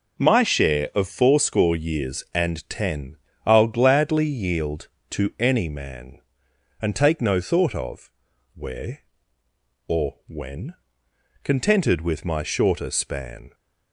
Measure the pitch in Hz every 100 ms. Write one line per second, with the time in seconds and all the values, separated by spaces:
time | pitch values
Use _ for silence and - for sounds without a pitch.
0 | _ _ 147 226 226 - 85 76 73 104
1 | 98 - 127 147 - 107 87 85 80 76
2 | 67 67 - 87 85 82 - - 101 73
3 | 67 69 _ _ - 110 113 107 127 139
4 | 151 156 156 135 92 82 76 76 - _
5 | _ - 101 - 123 131 82 73 69 62
6 | 64 65 _ _ _ _ _ _ 107 101
7 | 143 165 110 92 - 170 170 85 62 57
8 | _ _ _ _ _ - 69 62 80 139
9 | _ _ _ _ _ _ _ _ - 82
10 | 71 - - 78 65 71 131 - _ _
11 | _ _ _ _ - 135 202 214 139 85
12 | 82 78 85 78 76 - 104 85 67 -
13 | - 69 62 55 58 _ _ _ _